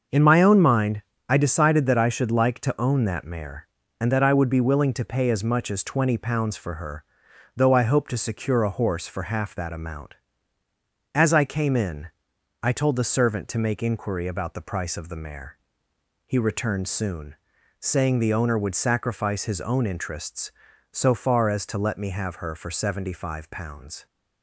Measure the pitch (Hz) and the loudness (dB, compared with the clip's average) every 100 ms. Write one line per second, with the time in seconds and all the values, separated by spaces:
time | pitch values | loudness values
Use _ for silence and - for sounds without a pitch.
0 | _ 139 151 165 190 208 156 113 104 104 | _ 6 8 8 8 8 8 6 2 -2
1 | _ _ - 135 143 - 156 156 131 120 | _ _ 0 2 2 4 4 4 4 2
2 | 117 - 120 113 117 120 - - 123 139 | 2 0 0 2 2 0 -4 -2 0 2
3 | 107 87 76 85 73 69 _ _ _ _ | 2 -2 -6 -8 -8 -12 _ _ _ _
4 | 120 131 139 139 131 127 123 139 143 120 | 0 2 4 4 4 2 2 2 2 -2
5 | 110 131 127 107 113 120 - 98 - 135 | -4 -2 0 0 0 -2 -2 -6 -4 -2
6 | 131 117 120 117 110 - - 80 78 73 | 0 0 -2 -2 -2 -4 -8 -8 -8 -10
7 | _ _ _ - _ - 131 127 117 147 | _ _ _ -20 _ 2 4 4 4 2
8 | - 120 - - - 123 104 - 113 82 | 0 -6 -6 -6 -2 0 0 0 -2 -2
9 | - - 85 110 - - 85 82 80 76 | -6 -8 -4 -4 -4 -6 -8 -8 -8 -10
10 | - - _ _ _ _ _ _ _ _ | -14 -20 _ _ _ _ _ _ _ _
11 | _ 143 160 151 143 156 147 127 95 76 | _ 2 4 4 2 0 0 2 0 -4
12 | 82 _ _ _ _ _ 120 127 151 123 | -12 _ _ _ _ _ -4 0 0 0
13 | 120 - 120 104 - 117 110 107 117 113 | -2 2 0 0 -4 -2 -2 -2 -2 -4
14 | - 92 90 90 85 - - 98 90 - | -4 -4 -4 -4 -6 -8 -6 -6 -4 -8
15 | 82 82 78 73 67 - _ _ _ _ | -8 -10 -10 -12 -16 -20 _ _ _ _
16 | _ _ _ 127 110 - 117 95 95 - | _ _ _ 0 0 -2 -4 -4 -4 -4
17 | 107 82 73 - _ _ _ _ - 143 | -4 -6 -12 -18 _ _ _ _ -4 0
18 | 131 127 113 110 120 113 101 - 123 120 | 2 2 2 2 2 0 -2 -2 -2 0
19 | 123 - 104 104 - 92 101 131 110 87 | -2 -4 -4 -4 -4 -6 -2 -2 -2 -4
20 | - 76 - - - _ _ _ _ - | -8 -10 -10 -12 -14 _ _ _ _ 0
21 | 131 120 131 120 110 104 - 104 104 - | 0 2 0 2 2 -2 -4 -4 -4 -4
22 | 101 92 92 - 82 80 85 - 104 95 | -6 -4 -6 -6 -10 -8 -10 -4 -4 -4
23 | 92 85 87 78 78 - 80 71 65 - | -8 -8 -8 -10 -10 -12 -12 -12 -16 -18
24 | _ _ _ _ | _ _ _ _